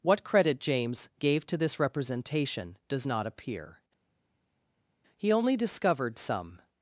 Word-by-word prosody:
What 195 +4 +5
credit 160 - +5
James 125 -4 -1
gave 145 +1 +3
to 175 - -2
this 160 -2 -1
representation 130 - -2
does 140 -1 -3
not 115 -6 -1
appear. 110 -1 -9 1.4
He 210 +1 +2
only 240 +4 +4
discovered 170 - 0
some 90 -2 -5
140 Hz, 125 wpm, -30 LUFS, 120-170 Hz, 1.4 s, What